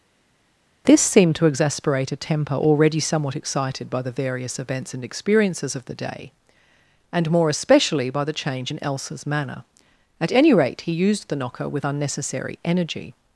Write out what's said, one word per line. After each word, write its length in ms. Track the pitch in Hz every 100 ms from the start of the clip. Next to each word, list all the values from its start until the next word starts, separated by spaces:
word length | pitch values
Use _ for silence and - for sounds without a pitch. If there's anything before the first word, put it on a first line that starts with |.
| _ _ _ _ _ _ _ _ -
This 160 | 302
seemed 320 | - 208 175 151
to 100 | 165
exasperate 640 | 131 151 - - 135 135
a 40 | 143
temper 380 | - 151 147
already 460 | 139 156 147 156 156
somewhat 340 | - 160 139
excited 560 | 147 - 143 131 - 120
by 120 | 127
the 100 | 127
various 480 | 120 131 127 127 -
events 340 | 123 131 -
and 100 | 131
experiences 720 | 120 - - 214 202 165 135
of 120 | 135 -
the 100 | -
day, 360 | 127 - - _ _ _ _ _ _ _ _
and 160 | 175 160
more 220 | 170 160
especially 580 | 143 - 190 - 151 127
by 140 | 139
the 80 | 143
change 400 | 147 151 131 123
in 140 | 156
Elsa's 420 | 151 135 - 151 147
manner; 380 | 147 131 127 - _ _ _ _ _
at 100 | 165
any 220 | 233 320
rate 300 | 202 131 -
he 100 | -
used 380 | 165 190 208 -
the 80 | 143
knocker 320 | 123 - 143
with 160 | 143
unnecessary 760 | 143 143 143 - - 135 - -
energy. 500 | 170 180 165 - - - _